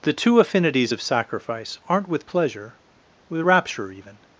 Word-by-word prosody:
The 150 - +1
two 235 +5 +4
affinities 160 - +3
of - - -4
sacrifice 115 -2 -4
aren't 190 +2 +1
with 155 -3 -4
pleasure, 115 - -4 0.5
with 165 0 -4
rapture 175 - +2
even. 100 +2 -20
155 Hz, 150 wpm, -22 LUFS, 110-180 Hz, 0.5 s, two